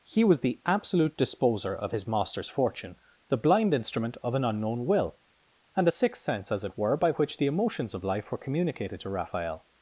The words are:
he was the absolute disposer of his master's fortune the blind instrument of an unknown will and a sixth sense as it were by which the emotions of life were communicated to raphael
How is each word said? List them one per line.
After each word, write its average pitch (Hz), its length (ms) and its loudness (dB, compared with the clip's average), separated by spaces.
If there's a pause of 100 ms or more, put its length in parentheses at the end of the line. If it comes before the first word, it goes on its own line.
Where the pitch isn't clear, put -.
he - 200 2
was 190 160 6
the 120 260 0
absolute 175 500 2
disposer 113 600 0
of 104 160 -4
his 101 160 -2
master's 104 420 -2
fortune - 460 -2 (340)
the 135 80 2
blind 190 340 4
instrument 120 520 -2
of 120 100 -2
an 135 100 0
unknown 113 420 -2
will 139 320 0 (580)
and 180 140 4
a 170 40 6
sixth - 340 0
sense 107 280 -4
as 101 140 -2
it 95 120 -6
were 107 200 2
by 165 160 2
which - 240 -2
the 143 100 2
emotions 156 460 -2
of 92 100 -6
life 98 280 -4
were 113 80 -6
communicated 135 640 -4
to 98 100 -8
raphael 85 560 -4 (160)